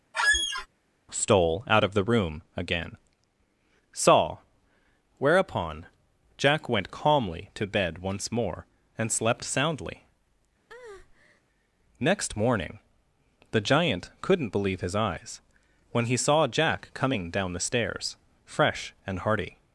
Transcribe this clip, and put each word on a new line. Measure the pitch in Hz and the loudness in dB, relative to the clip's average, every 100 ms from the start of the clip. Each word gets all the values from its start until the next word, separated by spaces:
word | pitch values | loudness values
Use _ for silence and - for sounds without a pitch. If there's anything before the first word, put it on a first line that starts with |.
| _ - - 880 - 1017 - _ _ _ - | _ 0 2 2 0 -6 -12 _ _ _ -12
stole | - - 101 85 82 - | -6 4 4 4 0 2
out | 107 | 2
of | 101 | 4
the | 104 | 0
room | 95 117 87 78 - - | 2 0 0 -6 -10 -10
again; | 85 85 82 - _ _ _ _ _ _ _ _ _ | -4 -4 -4 -14 _ _ _ _ _ _ _ _ _
saw | - - 139 82 85 _ _ _ _ _ _ _ _ | 2 6 6 4 -4 _ _ _ _ _ _ _ _
whereupon | 135 180 185 110 82 78 - _ _ _ _ - | 2 2 2 -4 -4 -8 -16 _ _ _ _ 0
Jack | 139 151 - | 2 2 0
went | 113 85 | -2 -2
calmly | - 151 151 101 80 - | -2 2 2 0 -8 -12
to | - 104 | -8 -2
bed | 104 87 82 | 0 -2 -4
once | 95 98 - | -6 -6 -4
more | 117 104 - - _ _ - | -4 -4 -6 -14 _ _ -6
and | 110 | -4
slept | - 113 117 | 0 0 0
soundly! | - 135 143 143 - - _ _ _ _ _ _ _ 466 480 392 - - _ _ _ _ _ _ _ _ | -2 -2 -2 -4 -10 -12 _ _ _ _ _ _ _ -20 -18 -20 -20 -20 _ _ _ _ _ _ _ _
Next | 135 208 - - | 0 0 -2 0
morning | 113 110 80 - _ _ _ _ _ _ _ | 2 2 -2 -10 _ _ _ _ _ _ _
the | 113 | -2
giant | 101 139 170 90 - - | 4 2 4 -2 -6 -10
couldn't | - 185 117 | 0 2 2
believe | 104 98 92 | 0 0 -2
his | 92 | -2
eyes | 101 110 - - - _ _ _ _ _ | 0 -2 -4 -10 -18 _ _ _ _ _
when | 120 117 | -2 0
he | 123 | 0
saw | - 151 139 | 2 2 2
Jack | 151 156 101 - | 2 0 0 -8
coming | - 131 120 85 | -4 -2 -2 -2
down | 101 92 | -2 -2
the | 87 | -4
stairs | - 123 98 - - - _ _ | -2 -2 -2 -4 -10 -12 _ _
fresh | - - 139 - - _ - | -8 0 0 0 -12 _ -8
and | 92 | -4
hearty. | 107 107 - - _ | 0 -2 -4 -12 _